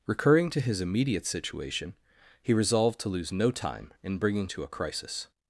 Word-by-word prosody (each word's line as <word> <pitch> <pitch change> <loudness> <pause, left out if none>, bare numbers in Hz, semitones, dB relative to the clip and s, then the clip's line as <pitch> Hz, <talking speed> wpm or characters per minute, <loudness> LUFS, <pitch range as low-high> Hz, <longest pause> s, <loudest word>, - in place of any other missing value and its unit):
Recurring 150 +10 +6
to 150 - 0
his 110 -8 -1
immediate 110 +9 0
situation, - - -4 0.5
he 120 - +3
resolved 110 +1 +4
to 105 - -3
lose 90 -3 -4
no 110 +6 +3
time 120 - -7
in 95 0 -4
bringing 100 -1 0
to - - -7
a - - -7
crisis. - - -5
110 Hz, 175 wpm, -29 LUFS, 95-120 Hz, 0.5 s, Recurring